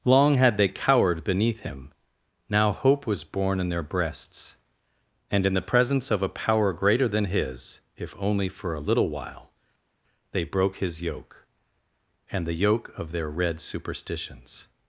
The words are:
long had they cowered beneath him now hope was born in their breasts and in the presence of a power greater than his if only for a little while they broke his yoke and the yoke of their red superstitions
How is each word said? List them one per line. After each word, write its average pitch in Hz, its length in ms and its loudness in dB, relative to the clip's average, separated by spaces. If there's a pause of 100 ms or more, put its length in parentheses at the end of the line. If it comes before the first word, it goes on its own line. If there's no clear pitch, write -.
long 139 320 6
had 127 220 4
they 101 100 4
cowered 90 560 2
beneath 107 360 0
him 69 320 -10 (580)
now 104 220 2
hope 139 340 2
was 101 180 -2
born 95 360 -2
in 90 100 -2
their 85 140 -2
breasts - 760 -6 (720)
and 98 160 2
in 95 80 2
the 95 80 2
presence 123 480 2
of 98 140 0
a 92 60 -2
power 107 440 0
greater 104 340 2
than 104 180 0
his 78 560 -4 (140)
if 87 220 -10
only 98 320 0
for 90 240 -6
a 78 80 -6
little 104 280 2
while 71 420 -10 (800)
they 90 140 -2
broke 95 320 0
his 82 260 -4
yoke - 460 -8 (840)
and 90 160 -2
the 85 80 -2
yoke 104 420 0
of 82 140 -6
their 82 180 -4
red 82 320 -2
superstitions - 1080 -8 (200)